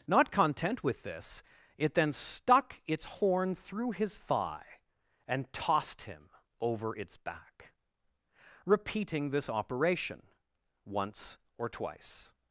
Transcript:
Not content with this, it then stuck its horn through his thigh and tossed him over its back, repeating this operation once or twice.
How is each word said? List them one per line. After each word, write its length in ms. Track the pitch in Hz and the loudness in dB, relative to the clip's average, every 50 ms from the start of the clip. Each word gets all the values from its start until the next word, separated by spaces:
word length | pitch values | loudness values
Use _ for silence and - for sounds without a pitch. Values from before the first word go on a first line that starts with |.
| _ | _
Not 240 | - 175 240 285 - | 4 6 6 6 6
content 520 | - 208 175 156 139 - - 180 - - - | 4 4 4 4 2 0 -2 -2 -2 0 0
with 200 | 139 110 - - | -2 -2 -2 -6
this, 400 | 101 82 82 - - - - - _ - - - _ _ | -8 -8 -8 -10 -12 -14 -14 -16 _ -20 -20 -20 _ _
it 160 | - 151 151 - | -2 -2 2 4
then 200 | - 156 151 139 | 4 4 4 0
stuck 680 | - - - - - _ - 247 269 269 - - - _ | -4 -6 -8 -8 -4 _ 8 8 8 6 2 -18 -14 _
its 200 | - 156 151 - | -4 -4 -4 -4
horn 500 | - - - 208 196 185 185 185 185 185 | -14 -2 0 2 2 4 2 0 -2 -4
through 360 | - - - 190 208 240 254 | -6 -8 -10 -6 -4 -4 -4
his 260 | 196 175 220 185 - | -2 -2 -2 -4 -4
thigh 480 | - - - 143 110 95 82 76 76 - - - _ _ _ _ _ _ _ _ _ _ | -14 -2 0 0 0 0 -2 -6 -10 -14 -18 -20 _ _ _ _ _ _ _ _ _ _
and 240 | - 127 135 131 - - | -2 -2 -2 -2 -6 -8
tossed 500 | - - - 156 151 - - - - - | -4 0 2 2 2 2 -2 -12 -12 -12
him 260 | - 87 76 73 - - - _ _ _ _ | -14 -14 -14 -16 -20 -20 -20 _ _ _ _
over 380 | 113 120 117 107 110 110 107 | -2 -2 0 0 -2 -4 -4
its 200 | 107 98 - - | -6 -8 -10 -12
back, 580 | - _ 85 85 - - - _ - - - _ _ _ _ _ _ _ _ _ _ _ _ _ _ - - - - _ | -12 _ -10 -10 -10 -16 -20 _ -20 -20 -20 _ _ _ _ _ _ _ _ _ _ _ _ _ _ -20 -20 -20 -12 _
repeating 680 | 175 202 208 208 - - 214 202 - 160 151 143 143 | 2 2 2 2 -6 -4 -4 -4 -2 -2 -4 -2 0
this 180 | 131 143 - - | -2 -2 -2 -2
operation 760 | 113 107 104 - 127 123 151 175 180 - - - 85 - _ _ _ _ _ _ _ _ _ _ _ _ _ | -4 -4 -2 -2 -2 2 2 2 2 0 -4 -8 -8 -12 _ _ _ _ _ _ _ _ _ _ _ _ _
once 540 | - 95 101 98 104 104 - - - - _ _ _ _ | -4 -2 -2 -2 -2 -4 -10 -12 -12 -14 _ _ _ _
or 120 | - 120 113 | -8 -6 -6
twice. 640 | - - 110 80 78 - - - - - - - _ _ _ _ | -4 -6 -6 -6 -6 -10 -16 -14 -14 -14 -16 -18 _ _ _ _